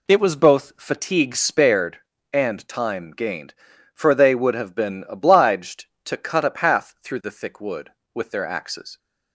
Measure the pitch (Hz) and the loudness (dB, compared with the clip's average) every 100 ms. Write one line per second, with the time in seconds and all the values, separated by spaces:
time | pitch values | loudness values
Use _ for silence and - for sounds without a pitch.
0 | - 202 196 147 160 139 - _ - 143 | 2 2 2 4 6 6 0 _ -8 -8
1 | - 185 131 113 - - 135 101 85 - | -2 -2 0 -2 -4 2 2 2 -2 -10
2 | _ _ _ 143 127 98 - - 117 95 | _ _ _ -4 -4 -6 -12 -8 -6 -8
3 | 82 76 113 85 69 _ _ _ _ _ | -12 -8 -6 -6 -14 _ _ _ _ _
4 | 156 135 135 127 127 117 101 90 104 95 | 0 4 4 4 0 -2 -8 -6 -6 -6
5 | - 98 151 190 123 98 87 - - _ | -12 -2 4 6 6 0 -6 -18 -20 _
6 | - 139 - 160 147 - 165 123 - _ | -10 -10 -4 -2 -2 -2 0 0 -4 _
7 | - 127 101 - 104 - 104 82 - _ | -12 -10 -10 -12 -14 -12 -10 -10 -12 _
8 | _ 117 110 104 85 87 - - - - | _ -12 -8 -6 -6 -8 -10 -16 -16 -20
9 | _ _ _ | _ _ _